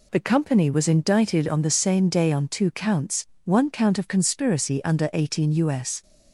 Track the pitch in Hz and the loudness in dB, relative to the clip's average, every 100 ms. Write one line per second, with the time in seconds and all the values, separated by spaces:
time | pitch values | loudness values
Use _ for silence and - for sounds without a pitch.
0 | _ 185 - 254 302 226 151 147 160 160 | _ -4 0 0 2 2 4 2 2 2
1 | 156 208 214 170 156 156 156 - 196 190 | 2 2 2 0 0 -2 0 0 0 2
2 | 185 175 165 143 143 - 190 - 214 180 | 2 2 0 0 -2 -2 -4 -2 -2 -2
3 | 131 - - - - 208 285 - 214 196 | -2 -8 -10 -12 0 0 0 0 0 0
4 | 185 190 175 - 277 156 - 139 165 156 | -2 0 0 -2 -2 -2 -2 -4 0 0
5 | 156 170 151 - 151 151 160 135 127 - | 0 -2 -2 -2 0 0 0 -2 -6 -10
6 | _ _ _ | _ _ _